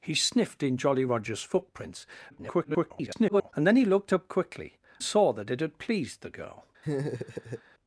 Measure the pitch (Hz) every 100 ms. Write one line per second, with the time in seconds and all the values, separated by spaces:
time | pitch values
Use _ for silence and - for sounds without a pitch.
0 | - 151 - 240 202 - 143 127 147 131
1 | 131 117 110 107 - 185 185 - 82 -
2 | - - - - - 175 156 156 160 -
3 | 147 - 220 202 - - 160 240 226 196
4 | - 185 _ - 170 - 78 _ _ -
5 | - 208 180 107 104 127 156 _ - 214
6 | 113 - - - - - _ _ 156 139
7 | 143 117 - - 113 117 _ _